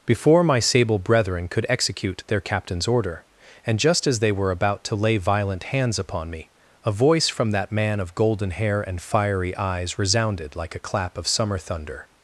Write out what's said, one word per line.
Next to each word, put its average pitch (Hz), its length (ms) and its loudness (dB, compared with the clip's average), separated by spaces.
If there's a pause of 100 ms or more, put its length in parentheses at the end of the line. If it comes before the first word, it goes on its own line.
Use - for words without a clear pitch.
Before 151 360 6
my 143 160 4
sable 113 380 4
brethren 95 500 2
could - 220 -2
execute 104 560 -4
their 104 160 -2
captain's 92 460 -4
order, 113 380 -2 (400)
and 110 140 0
just 160 280 2
as 123 120 0
they 107 120 2
were 98 180 0
about 101 360 0
to - 100 -4
lay 110 220 2
violent 98 480 -2
hands 127 340 -2
upon 85 320 -6
me, 80 180 -12 (340)
a 113 80 0
voice 147 360 4
from 117 220 0
that 98 220 -2
man 107 280 0
of 87 140 -6
golden 104 380 0
hair 104 280 -2
and 95 220 -6
fiery 98 560 0
eyes 90 400 -4
resounded 98 580 0
like 82 180 -8
a 90 60 -8
clap 95 380 -4
of 87 100 -6
summer 104 300 0
thunder. 78 500 -8 (160)